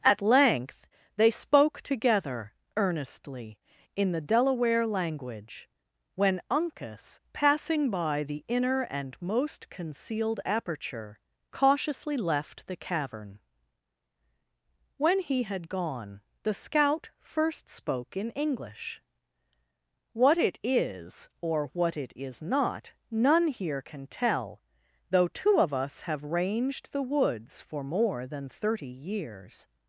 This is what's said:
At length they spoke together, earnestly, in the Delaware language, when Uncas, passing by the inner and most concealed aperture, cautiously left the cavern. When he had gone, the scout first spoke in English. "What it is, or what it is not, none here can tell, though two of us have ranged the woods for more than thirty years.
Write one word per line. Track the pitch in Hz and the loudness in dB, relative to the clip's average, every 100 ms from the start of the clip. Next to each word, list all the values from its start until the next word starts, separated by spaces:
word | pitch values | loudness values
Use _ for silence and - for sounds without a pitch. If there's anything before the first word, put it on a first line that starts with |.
At | - 202 | 4 4
length | 202 254 277 135 123 - _ _ _ | 4 6 6 2 -2 -12 _ _ _
they | - 226 | 4 4
spoke | - - 285 302 - | 4 4 6 6 2
together, | - 254 247 208 151 123 104 _ _ | -6 0 2 2 0 -6 -8 _ _
earnestly, | - 196 165 135 - - 131 110 104 _ _ _ | -2 0 0 -6 -10 -12 -10 -10 -14 _ _ _
in | - 196 | -2 0
the | 170 | 0
Delaware | 147 226 269 254 233 233 226 | 2 4 4 2 2 2 0
language, | 202 170 156 123 110 104 - - _ _ _ _ | 0 -2 -4 -6 -8 -12 -18 -20 _ _ _ _
when | - 196 185 - | 0 2 2 -2
Uncas, | 277 349 - 120 107 - - _ | 0 0 -4 -10 -10 -16 -18 _
passing | - 285 294 - 320 277 | 2 2 2 0 0 0
by | 190 160 147 | 0 0 0
the | 147 147 - | -2 -6 -2
inner | 240 254 262 | -2 0 -2
and | 262 143 135 - | -2 -4 -6 -8
most | 175 226 294 - - | -2 -2 -2 -6 -14
concealed | - 165 143 - 220 220 220 | -10 -8 -8 -6 -2 -2 -2
aperture, | - 220 - 156 - 120 104 104 _ _ _ | -2 -2 -2 -6 -6 -8 -10 -16 _ _ _
cautiously | - 269 277 - 277 - 285 | 4 4 4 0 -4 -2 -2
left | 175 147 - - | 0 0 -2 -16
the | - | -12
cavern. | 180 - 165 135 107 104 95 _ _ _ _ _ _ _ _ _ _ _ _ _ _ _ _ | -10 -4 -2 -2 -8 -12 -16 _ _ _ _ _ _ _ _ _ _ _ _ _ _ _ _
When | 302 392 | 2 2
he | - 262 | 0 -2
had | 208 196 165 | 0 -4 -4
gone, | 185 170 131 104 101 _ _ | -4 -2 -4 -8 -12 _ _
the | - | -4
scout | 202 - 302 285 302 - _ | -4 -2 2 2 0 -6 _
first | - - 320 - - | -6 -2 0 -2 -12
spoke | - - 127 123 190 | -8 -4 -4 -4 -6
in | 226 | -6
English. | 247 302 262 120 104 - - _ _ _ _ _ _ _ _ _ _ _ | -2 -2 -2 -6 -10 -12 -12 _ _ _ _ _ _ _ _ _ _ _
"What | 220 254 339 | 4 4 6
it | 226 - | 2 0
is, | 247 262 139 92 85 - - _ | 0 2 2 -4 -10 -10 -12 _
or | 165 156 143 | -2 -2 -2
what | 175 170 160 | 0 0 0
it | 127 - | -8 -8
is | 135 123 | -10 -8
not, | 156 277 196 92 - _ _ | -2 0 0 -4 -14 _ _
none | 220 254 330 339 | 2 4 4 2
here | 254 175 139 | 0 -4 -4
can | - 143 135 | -6 -12 -12
tell, | - 240 147 101 104 _ _ _ _ _ | -2 0 0 -4 -12 _ _ _ _ _
though | 185 180 | 4 4
two | - 415 381 | 2 4 4
of | 170 | 4
us | 139 143 - | 2 -2 -4
have | - 151 | -4 -4
ranged | 147 170 185 220 262 269 - | -2 0 0 0 -2 -4 -6
the | 277 | -6
woods | 254 294 202 113 113 - | -2 2 2 0 -8 -14
for | - 151 | -8 -6
more | 135 175 226 127 127 | -2 0 0 0 -6
than | 143 139 | -6 -8
thirty | - 208 220 127 | -4 -4 -2 -6
years. | 127 156 214 135 98 110 - - _ | -10 -6 -4 -6 -10 -12 -14 -14 _